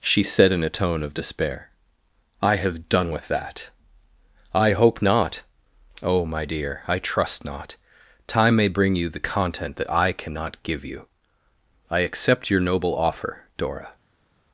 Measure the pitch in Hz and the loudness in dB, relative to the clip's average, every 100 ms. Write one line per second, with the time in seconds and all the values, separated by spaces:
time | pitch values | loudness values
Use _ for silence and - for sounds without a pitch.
0 | - - 95 - 95 90 80 - 90 82 | 2 2 4 6 6 6 0 0 0 0
1 | 76 76 - - 76 67 - _ _ _ | -4 -4 -6 -2 -4 -4 -14 _ _ _
2 | _ _ _ _ 101 104 98 85 - 92 | _ _ _ _ 0 2 -2 -4 0 0
3 | 87 76 - 76 69 - - _ _ _ | 0 -4 -4 -6 -4 -14 -18 _ _ _
4 | _ _ _ _ _ 95 110 98 117 - | _ _ _ _ _ 2 2 6 4 6
5 | 98 113 - - - _ _ _ _ - | 2 4 2 -4 -14 _ _ _ _ -8
6 | - 92 82 80 78 80 71 71 - 92 | 0 0 0 -4 -4 -4 -6 -8 -4 -4
7 | - - - - 73 71 - - _ _ | 0 0 0 -2 -6 -12 -14 -18 _ _
8 | - _ - 113 113 113 101 90 98 92 | -20 _ -4 2 4 4 2 2 2 2
9 | 85 - - 104 90 - 73 - - 85 | -2 -4 -4 -2 -2 -2 -8 -6 -2 0
10 | 92 - - 78 80 - - 76 67 - | 0 -2 -8 -6 -8 -8 -8 -6 -8 -14
11 | - _ _ _ _ _ _ _ _ 85 | -16 _ _ _ _ _ _ _ _ -2
12 | 87 - - 127 - 95 90 92 87 78 | 0 0 2 2 2 2 2 2 0 0
13 | 82 - - - _ - 69 67 - - | 0 0 -10 -10 _ -6 -6 -6 -14 -20
14 | _ _ _ _ _ | _ _ _ _ _